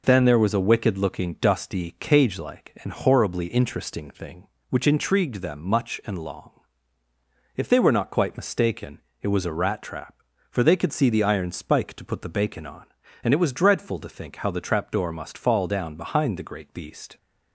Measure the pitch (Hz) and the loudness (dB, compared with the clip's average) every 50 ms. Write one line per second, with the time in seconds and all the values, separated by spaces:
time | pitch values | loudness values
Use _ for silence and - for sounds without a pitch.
0 | _ - 127 131 127 123 123 113 110 101 101 98 92 101 113 117 - 117 98 95 | _ 4 4 6 6 6 6 6 4 4 2 2 4 4 2 4 4 0 2 2
1 | 98 95 - - 92 87 82 _ - 104 95 - - _ - 92 85 82 _ _ | 0 0 0 -2 -4 -4 -2 _ 2 2 2 2 -4 _ -4 -4 -4 -6 _ _
2 | - - 151 147 139 110 92 87 78 76 73 - _ - _ - - 98 - - | 0 4 4 4 4 2 0 -6 -10 -10 -12 -14 _ -20 _ -10 -10 -10 -10 0
3 | - 147 139 127 110 92 87 90 87 87 80 123 123 - - 110 - - - 85 | 2 4 4 4 4 2 0 -4 -4 0 0 0 0 0 -2 -8 -8 -8 -10 -10
4 | 76 73 - - - 73 - 87 - _ _ _ _ _ - 127 - 147 147 143 | -10 -12 -14 -14 -14 -14 -14 -16 -20 _ _ _ _ _ -4 0 2 2 2 2
5 | - - 190 202 185 143 113 95 90 82 76 73 80 92 107 117 120 - - - | 0 0 0 0 0 -2 -4 -6 -6 -8 -8 -8 -2 0 0 0 0 -4 -14 -12
6 | _ - 98 87 80 76 73 78 - - _ _ _ _ _ _ _ _ _ _ | _ -8 -8 -6 -6 -8 -10 -12 -16 -20 _ _ _ _ _ _ _ _ _ _
7 | _ _ _ _ _ _ _ _ _ _ _ - 127 - 247 262 214 156 120 104 | _ _ _ _ _ _ _ _ _ _ _ -6 2 2 4 6 6 4 4 4
8 | 95 - - - 101 98 - - - - - - 117 117 - - - 73 73 - | 0 0 0 0 0 0 -2 -10 -12 -6 -2 0 0 0 0 -4 -10 -12 -14 -16
9 | _ _ _ _ - 104 101 98 87 87 78 80 90 98 107 - - - - 78 | _ _ _ _ -2 0 0 0 0 -2 -2 0 -2 -2 -2 -4 -10 -10 -10 -10
10 | 71 - _ _ _ _ _ _ _ _ _ 127 120 143 185 180 - 156 - - | -12 -14 _ _ _ _ _ _ _ _ _ 2 4 4 4 4 0 -4 0 2
11 | 147 123 110 107 104 101 104 98 90 87 85 - - _ 147 131 - - - - | 2 2 4 2 2 2 2 0 0 -4 -6 -10 0 _ 0 0 0 -4 -12 -16
12 | - - 107 - - 90 82 101 104 107 - - 78 71 76 87 - _ _ _ | -8 -8 -8 -6 -6 -6 -2 -2 -2 -2 -4 -10 -12 -12 -14 -16 -20 _ _ _
13 | _ - - - - 113 131 170 180 143 123 - 170 202 196 - - - 101 82 | _ -20 -20 -4 0 2 2 2 2 -2 0 2 4 4 4 2 -2 -8 -8 -6
14 | - 87 - - 80 76 - - - 104 90 90 - - 117 104 - _ - 104 | -6 -12 -12 -12 -14 -12 -12 -4 -4 -2 -2 -2 -2 0 -2 -2 -2 _ -2 -2
15 | 90 85 82 82 76 - - - - 131 117 104 92 87 101 98 87 80 76 78 | -2 -2 -4 -6 -10 -12 -14 -2 0 2 2 2 2 0 -2 -2 -4 -6 -8 -10
16 | 80 - - 151 156 127 92 82 80 - - 78 76 _ _ 87 78 71 - - | -12 -2 -2 0 0 0 -2 -4 -6 -10 -12 -12 -14 _ _ -12 -12 -12 -14 -16
17 | - - - _ _ _ _ _ _ _ | -18 -20 -20 _ _ _ _ _ _ _